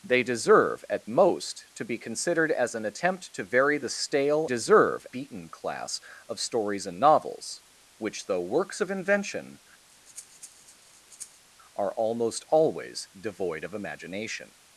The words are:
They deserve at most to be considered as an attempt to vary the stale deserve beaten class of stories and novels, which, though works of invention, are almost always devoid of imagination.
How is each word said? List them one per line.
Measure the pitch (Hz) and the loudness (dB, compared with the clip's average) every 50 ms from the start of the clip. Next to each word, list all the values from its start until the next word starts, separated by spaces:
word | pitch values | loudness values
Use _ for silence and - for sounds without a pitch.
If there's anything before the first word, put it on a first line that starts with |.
| - | 2
They | - 127 127 120 | 4 2 2 4
deserve | 123 123 113 120 170 220 185 113 76 58 - - - | 2 -2 0 6 6 8 8 8 4 0 -6 -4 -4
at | 101 95 - | -4 -4 -4
most | - 113 156 202 175 95 73 - - - - - - _ | 0 4 6 6 6 4 0 -4 -10 -12 -14 -18 -20 _
to | - 131 | -12 -8
be | 104 120 | -8 -8
considered | 107 - 120 113 - - 175 175 165 160 151 143 | -8 -6 -10 -8 -4 -2 0 2 2 2 2 2
as | - 123 110 - | 0 0 -2 -2
an | 113 107 | -6 -6
attempt | 104 101 - - 180 190 185 - - - | -6 -6 -2 -2 -2 -2 -2 -10 -14 -10
to | - 113 | -10 -6
vary | 92 117 127 135 143 147 | 2 4 4 6 6 2
the | 143 127 107 | 0 -2 -6
stale | - - - - - 139 139 143 151 156 160 | -4 -6 -4 0 0 2 2 4 2 2 2
deserve | - 123 117 104 - 208 202 135 85 60 - - - | 0 -2 -2 4 6 8 8 8 6 2 -4 -8 -10
beaten | - 123 143 - 131 92 82 80 | -10 -10 -10 -10 -12 -14 -14 -14
class | - - - 87 71 65 60 55 - - - - - - - - | -16 -8 -8 -8 -6 -6 -8 -8 -10 -10 -10 -16 -20 -20 -12 -12
of | 113 - | -8 -8
stories | - - - 117 104 104 101 101 95 | -6 -2 -2 -2 0 0 -2 -4 -6
and | 98 87 90 | -8 -4 4
novels, | 123 151 156 131 - - - - - - - - - - - - - _ _ | 6 6 6 6 2 -2 -12 -12 -14 -14 -14 -16 -18 -20 -20 -20 -20 _ _
which, | _ 110 104 - - - | _ -6 -6 -6 -6 -4
though | - 98 90 87 | -2 -2 -2 -2
works | 90 113 160 202 196 - - | 0 0 -2 -2 -2 -4 -6
of | 214 175 | -6 -4
invention, | 196 190 175 190 202 202 202 - - 92 67 65 71 - _ - - _ _ _ - - - - - - - - - - - - - - - - - _ _ - - - _ _ - - - - - _ _ _ _ _ - - _ | -4 -6 0 0 0 0 0 -6 -8 -10 -10 -12 -20 -20 _ -20 -20 _ _ _ -20 -20 -20 -20 -20 -20 -20 -20 -20 -20 -20 -20 -20 -20 -20 -20 -20 _ _ -20 -20 -20 _ _ -20 -20 -18 -20 -20 _ _ _ _ _ -20 -14 _
are | - 101 95 - | -4 -4 -4 -2
almost | - 113 110 117 117 117 113 - - - - | -2 -2 -2 0 0 -2 -2 -2 -6 -2 2
always | 160 156 160 135 90 76 62 62 62 - - - - 98 | 4 4 4 4 0 -4 -12 -12 -12 -14 -14 -14 -18 -10
devoid | 90 110 92 - 98 87 80 78 80 | -10 -10 -6 -4 -4 -4 -4 -6 -8
of | 85 | -8
imagination. | 95 107 98 82 76 78 82 82 90 101 113 110 - - - 52 _ _ _ _ _ | -10 -8 -8 -8 -10 -10 -12 -10 -10 -8 -8 -8 -10 -12 -12 -18 _ _ _ _ _